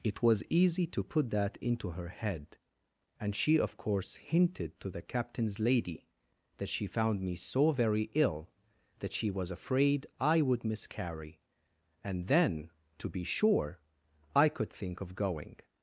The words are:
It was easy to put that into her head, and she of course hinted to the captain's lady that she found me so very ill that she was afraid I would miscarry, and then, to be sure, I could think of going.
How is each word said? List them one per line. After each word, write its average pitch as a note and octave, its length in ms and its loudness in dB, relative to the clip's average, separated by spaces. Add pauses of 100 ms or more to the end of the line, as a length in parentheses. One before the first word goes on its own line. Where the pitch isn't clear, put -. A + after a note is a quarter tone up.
It - 200 0
was A2+ 260 4
easy F3 380 4
to - 160 -2
put C#3+ 260 0
that G2+ 280 0
into A#2 340 -2
her E2+ 180 -6
head, F2+ 480 -4 (640)
and G#2 160 -2
she D#3 240 2
of - 180 -2
course G2+ 380 -2
hinted E3+ 640 0
to G2+ 100 -6
the F2+ 120 -6
captain's A2+ 580 -4
lady G#2+ 460 0 (520)
that F#2+ 120 -4
she - 180 -4
found A2 360 0
me F2+ 140 -2
so D3 360 2
very A2 420 0
ill E2+ 360 0 (500)
that G2+ 120 -4
she G#2+ 180 -2
was F#2 200 -2
afraid C3+ 560 0 (140)
I D#3 200 2
would B2+ 240 0
miscarry, E2+ 760 -6 (640)
and F#2 240 -4
then, G#2 440 2 (280)
to E2+ 100 -4
be F2+ 160 -2
sure, G#2+ 540 0 (560)
I D3+ 140 6
could A#2 220 -2
think F2+ 300 -6
of F#2 140 -8
going. F2 420 -4 (260)